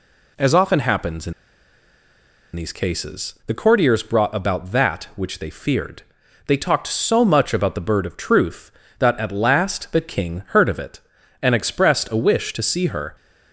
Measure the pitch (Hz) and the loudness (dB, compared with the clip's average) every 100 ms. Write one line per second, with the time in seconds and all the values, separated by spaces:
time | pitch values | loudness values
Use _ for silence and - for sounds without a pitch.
0 | _ _ _ - 139 165 190 165 123 101 | _ _ _ 0 4 4 4 0 2 -2
1 | 87 80 85 - _ _ _ _ _ _ | -2 -6 -8 -10 _ _ _ _ _ _
2 | _ _ _ _ _ 85 80 - 92 82 | _ _ _ _ _ -10 -10 -4 -4 -4
3 | 78 - - - - 113 220 226 147 110 | -8 -10 -12 -12 -8 0 4 6 6 4
4 | - 113 104 107 95 92 92 120 123 80 | 2 0 2 0 -2 -2 -2 0 0 -2
5 | - - 92 - 80 - - 123 73 - | -14 -8 -8 -6 -10 -6 -2 -2 -4 -14
6 | _ _ _ _ - 143 185 160 - - | _ _ _ _ -2 -2 0 -2 -2 -6
7 | - 226 226 147 - 104 98 95 90 104 | 0 2 4 4 2 0 0 -2 -2 0
8 | 90 - - 226 87 - - _ _ _ | -2 -10 2 2 2 -4 -20 _ _ _
9 | 123 117 107 101 117 143 190 - - 160 | 0 2 -4 0 2 2 0 -6 -2 -4
10 | 160 - 87 87 - 214 123 - 71 - | -2 -6 -4 -6 0 2 2 -2 -8 -14
11 | _ _ _ _ 127 120 - - 180 139 | _ _ _ _ 0 0 -2 2 2 2
12 | - 113 156 120 - - - 175 175 92 | -2 0 2 0 -4 -6 -4 -2 -2 -2
13 | 73 - _ _ _ | -8 -14 _ _ _